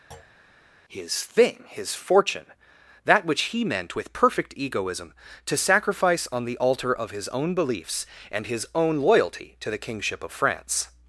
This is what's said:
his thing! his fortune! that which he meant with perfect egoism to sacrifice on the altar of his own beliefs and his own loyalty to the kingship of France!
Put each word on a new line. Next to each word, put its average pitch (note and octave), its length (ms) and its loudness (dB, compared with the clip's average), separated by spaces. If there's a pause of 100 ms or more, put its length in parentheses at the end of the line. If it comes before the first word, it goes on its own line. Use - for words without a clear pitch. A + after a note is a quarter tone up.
(880)
his - 340 -6
thing! - 460 2
his - 280 -8
fortune! F#3 500 4 (580)
that G3+ 220 4
which - 280 -2
he A#3 120 -2
meant F#2+ 320 -4
with - 180 -6
perfect - 420 2
egoism F#2+ 600 -6 (320)
to D3 100 0
sacrifice F#3+ 760 2
on B2 140 -4
the A#2+ 140 -6
altar B2+ 360 2
of G#2+ 160 -6
his G2+ 180 -8
own D#3 260 -2
beliefs B2+ 500 -4 (260)
and G#2+ 140 -4
his A2+ 280 -6
own D#3+ 260 0
loyalty C3+ 600 2
to A#2 120 -6
the G#2+ 100 -6
kingship G2+ 420 -6
of E2+ 80 -10
France! - 580 -4 (200)